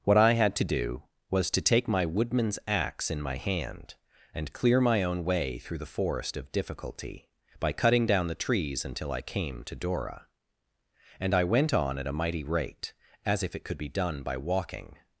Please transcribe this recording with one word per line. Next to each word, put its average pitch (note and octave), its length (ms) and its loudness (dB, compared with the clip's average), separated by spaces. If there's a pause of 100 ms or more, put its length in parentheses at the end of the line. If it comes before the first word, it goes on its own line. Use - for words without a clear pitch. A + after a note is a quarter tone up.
What G#2 140 6
I A2 160 8
had A2 220 4
to - 80 0
do, B1+ 400 0 (260)
was, F#2 220 2
to F#2 100 0
take - 260 4
my F#2+ 180 2
woodman's A2+ 640 0
axe - 440 -2
in D#2 100 -2
my C2+ 160 -4
hand, C2 560 -4 (400)
and D#2 180 -4
clear B2 300 4
my A#2 220 4
own F2+ 200 0
way D#2 360 0
through - 180 -6
the D2+ 160 -8
forest D#2+ 420 -2
of C#2+ 160 -8
difficulty, - 800 -6 (300)
by D#2 120 2
cutting A#2+ 340 4
down F#2+ 220 2
the E2 80 -2
trees D#2 480 -2
until C#2 280 -6
I B1 100 -2
came C2+ 420 -6
to - 120 -10
Dora. D2 500 -4 (920)
And F#2 140 0
I F2+ 100 4
went B2+ 300 2
on C#2 260 0
at C2+ 80 -4
a C#2 60 -2
mighty E2 300 -2
rate, D2+ 500 -4 (320)
as G2+ 180 0
if F2+ 120 -6
it D#2+ 80 -8
could E2 140 -6
be D2+ 120 -6
done E2 340 -2
by C2 140 -4
walking. C#2+ 600 -4 (220)